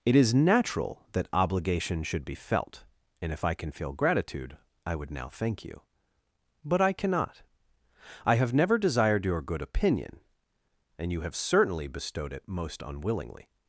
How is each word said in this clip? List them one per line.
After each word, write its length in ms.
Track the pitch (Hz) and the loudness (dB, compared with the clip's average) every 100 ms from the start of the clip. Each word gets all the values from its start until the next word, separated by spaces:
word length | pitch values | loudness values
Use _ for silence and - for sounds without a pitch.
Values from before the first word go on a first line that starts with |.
It 100 | - | 6
is 180 | 131 117 | 6 6
natural 720 | 123 160 233 - - 57 - _ | 6 6 4 2 -4 -4 -8 _
that 160 | - - | -4 0
obligation 680 | 92 92 92 85 87 - 85 | 0 2 0 0 -2 -2 -4
should 220 | 78 82 | -2 -6
be 100 | 69 | -6
felt, 500 | 80 - 107 - - - _ _ _ | -12 -2 -2 -2 -14 -20 _ _ _
and 100 | 82 | -6
if 120 | 76 | -4
I 100 | 85 | -4
can 180 | 82 80 | -4 -8
feel 220 | - 73 | -6 -8
gratitude, 640 | 73 147 147 - 71 65 - _ _ | -2 0 0 -2 -8 -10 -14 _ _
I 100 | - | -6
would 160 | 80 69 | -6 -6
now 180 | 67 64 | -8 -10
thank 340 | - 113 101 | -6 -4 -4
you. 200 | - - _ _ _ _ _ _ _ _ | -10 -16 _ _ _ _ _ _ _ _
But 160 | 147 180 | -2 2
I 120 | 190 | 2
cannot 500 | 190 196 180 104 - - _ _ _ _ _ - - | 0 0 0 -2 -8 -20 _ _ _ _ _ -20 -4
I 100 | - | 2
have 180 | 117 123 | 4 4
never 240 | 131 180 226 | 4 4 4
desired 480 | 196 120 110 104 | 4 4 4 4
your 160 | 92 85 | 2 -2
good 200 | 69 80 | -2 -6
opinion, 600 | 71 - 202 107 - - _ _ _ _ _ _ _ - | -2 2 2 2 -2 -14 _ _ _ _ _ _ _ -8
and 140 | 85 | -4
you 100 | 87 | -2
have 140 | 80 - | -4 -6
certainly 520 | - 185 143 82 71 | 0 2 2 -2 -6
bestowed 460 | 65 - - 71 | -8 -10 -8 -8
it 100 | 67 - | -10 -8
most 340 | 90 82 - | -6 -6 -8
unwillingly. 680 | 67 71 90 110 58 - - _ | -10 -6 -4 -4 -6 -14 -20 _